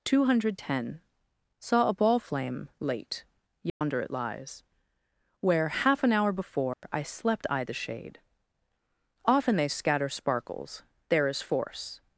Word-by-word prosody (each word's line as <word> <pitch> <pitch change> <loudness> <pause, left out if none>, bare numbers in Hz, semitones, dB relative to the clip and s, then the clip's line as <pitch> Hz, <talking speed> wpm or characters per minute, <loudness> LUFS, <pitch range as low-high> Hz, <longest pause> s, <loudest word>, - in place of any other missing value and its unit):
Two 270 0 +4
hundred 225 -6 +3
ten 135 +1 -4 0.6
'Saw 235 -1 +3
a - - +3
ball 220 +4 +4
flame 135 - -5
late - - -4 0.4
(yonder 145 -4 -2
it - - -4
lies) 125 0 -6 0.8
Where, 165 -4 +3
half 275 - +3
an 250 -3 +6
hour 210 -1 +4
before, 140 -9 -4
I 150 - -2
slept 225 +8 -2
i' - - 0
the - - -7
shade: - - -7 1.1
Often 245 -2 +5
they 150 -2 +3
scatter 145 -1 +1
sparkles: 135 -3 -4 0.3
there 150 -4 +4
is 135 0 -2
force! - - -4
165 Hz, 140 wpm, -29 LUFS, 140-225 Hz, 1.1 s, an